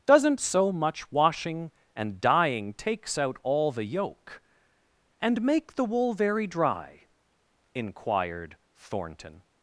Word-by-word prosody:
"Doesn't 290 -1 +7
so 190 +2 +3
much 160 -3 -3
washing 160 +2 +1 0.2
and 105 -3 -6
dyeing 120 -12 +3
takes 220 - -4
out 135 -3 -1
all 150 +3 +2
the 115 -5 -5
yolk, 195 - -6 0.8
and 235 +1 +2
make 300 +5 +1
the 260 - +1
wool 240 +1 +1
very 210 0 +1
dry?" 160 - -2 0.7
inquired 85 -7 -4 0.2
Thornton. 80 -1 -10
160 Hz, 120 wpm, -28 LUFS, -, 0.8 s, Doesn't